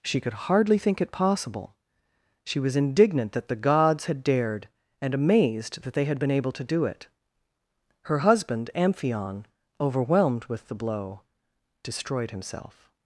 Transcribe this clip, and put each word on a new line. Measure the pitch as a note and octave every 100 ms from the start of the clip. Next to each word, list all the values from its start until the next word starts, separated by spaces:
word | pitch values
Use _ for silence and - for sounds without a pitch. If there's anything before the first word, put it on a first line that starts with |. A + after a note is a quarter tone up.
She | - C#3
could | A#2+
hardly | G#2+ - F#3+ G#3+ G#3
think | G#3 F#3+
it | F#3
possible; | - F#3+ G3 - G#2 F#2+ _ _ _ _ _ _ _
she | - C#3+
was | C3
indignant | C#3 C#3 C3+ G#3+ D#3 G#2+
that | A#2+ -
the |
gods | A#2 B2 D3+ D#3+ D#3
had | - C#3
dared | C#3 C3 A2+ G#2+ G2+ _ _ _
and | C3+
amazed | C3+ D3+ A3 C#3+ A2 A2+ -
that | B2+
they | C#3+
had | C#3+ C3+
been | C#3
able | C#3 C3
to | -
do | B2 E3
it. | B2+ - - _ _ _ _ _ _ _ _ _
Her | - D3
husband, | F#3 A3+ - A2+ A#2
Amphion, | - F3+ F#3+ C3+ A2 F#2+ G2 - _ _ _
overwhelmed | C#3+ C3 B2 F3+ E3 A#2+
with | - A2+ -
the |
blow, | G#2+ A2+ G#2+ F#2+ G2 _ _ _ _ _ _
destroyed | - - - C3+ A2+
himself. | F#2+ - - - _ _ _